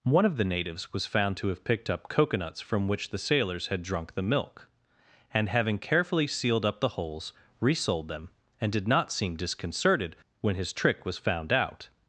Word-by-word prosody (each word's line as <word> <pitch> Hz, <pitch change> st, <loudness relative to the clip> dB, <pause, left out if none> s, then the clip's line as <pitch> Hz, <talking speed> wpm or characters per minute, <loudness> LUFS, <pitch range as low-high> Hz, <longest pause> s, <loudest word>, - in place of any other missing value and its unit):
One 165 Hz, +10 st, +6 dB
of 185 Hz, -10 st, +2 dB
the 110 Hz, -, +3 dB
natives 90 Hz, -2 st, -3 dB
was 100 Hz, -, -1 dB
found 100 Hz, -3 st, +1 dB
to 100 Hz, -, -2 dB
have 90 Hz, -1 st, -5 dB
picked 115 Hz, -2 st, 0 dB
up 85 Hz, -2 st, -3 dB
coconuts 90 Hz, -, +1 dB
from 100 Hz, -3 st, -1 dB
which 100 Hz, 0 st, -2 dB
the 100 Hz, -, -5 dB
sailors 95 Hz, -8 st, +1 dB
had 95 Hz, -3 st, -3 dB
drunk 85 Hz, -2 st, -5 dB
the 95 Hz, -, -2 dB
milk, -, -, -1 dB, 0.6 s
and 110 Hz, -1 st, +2 dB
having 110 Hz, -3 st, +2 dB
carefully 165 Hz, -, +2 dB
sealed 115 Hz, -6 st, +1 dB
up 105 Hz, 0 st, 0 dB
the -, -, +2 dB
holes, 80 Hz, -3 st, -7 dB, 0.3 s
resold 115 Hz, -, +1 dB
them, 80 Hz, +3 st, -9 dB, 0.3 s
and 105 Hz, -, +1 dB
did 110 Hz, -1 st, -1 dB
not 135 Hz, -, +4 dB
seem 90 Hz, -6 st, -1 dB
disconcerted 85 Hz, 0 st, 0 dB, 0.2 s
when 105 Hz, -4 st, +1 dB
his 90 Hz, -2 st, -3 dB
trick -, -, +2 dB
was -, -, -4 dB
found 80 Hz, -1 st, -2 dB
out. -, -, +1 dB
100 Hz, 195 wpm, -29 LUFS, 90-115 Hz, 0.6 s, One